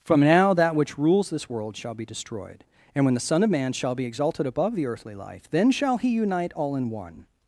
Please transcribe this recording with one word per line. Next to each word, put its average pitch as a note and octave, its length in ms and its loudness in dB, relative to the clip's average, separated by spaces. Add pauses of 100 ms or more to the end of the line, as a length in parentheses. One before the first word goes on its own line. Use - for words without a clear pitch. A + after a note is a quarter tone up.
From D3+ 180 4
now F3+ 340 6
that E3 200 2
which D3+ 220 0
rules F3 320 2
this D3+ 180 -8
world A2 300 -8
shall A#2 160 -10
be A2 140 -10
destroyed. G2 560 -12 (320)
And C#3 100 4
when C3 80 4
the A#2+ 60 0
Son E3 240 2
of A3 80 4
Man C3+ 200 0
shall B2+ 220 -4
be B2+ 120 -4
exalted C#3+ 420 -4
above E3+ 320 -2
the D3 100 -4
earthly A2 280 -10
life, G2 360 -16
then G#3 220 4
shall C4 240 0
he B3+ 140 -2
unite F#3+ 420 -2
all C#3+ 240 -4
in B2+ 120 -4
one. F2 380 -12 (200)